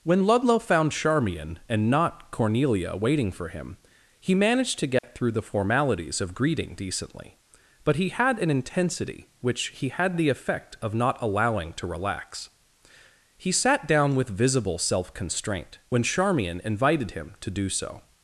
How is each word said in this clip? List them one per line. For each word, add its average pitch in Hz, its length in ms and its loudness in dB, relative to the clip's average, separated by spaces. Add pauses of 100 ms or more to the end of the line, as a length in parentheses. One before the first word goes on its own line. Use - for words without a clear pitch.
When 185 220 4
Ludlow 240 320 6
found 160 340 4
Charmian 90 760 0
and 110 220 2
not 151 420 0
Cornelia 107 640 0
waiting 113 360 0
for 85 180 -10
him, 76 260 -12 (420)
he - 160 0
managed 233 460 2
to 151 80 -2
get 127 260 -2
through 120 200 0
the 110 80 -2
formalities 101 800 0
of 90 120 -6
greeting 120 400 -2
decently, - 640 -10 (460)
but 147 140 2
he 185 100 0
had 247 320 0
an 170 100 0
intensity - 800 -2 (120)
which 123 260 -2
he - 220 -6
had 180 260 0
the 160 140 2
effect - 520 -4
of 110 120 -4
not 120 280 0
allowing 104 520 0
to - 140 -8
relax. 87 600 -6 (920)
He 185 140 -4
sat 254 360 0
down 143 280 4
with 131 140 0
visible 104 480 0
self 95 340 -2
constraint - 680 -6 (100)
when 120 140 2
Charmian 120 580 0
invited 117 500 0
him 78 300 -12
to - 80 -8
do 98 180 -2
so. - 340 -6 (220)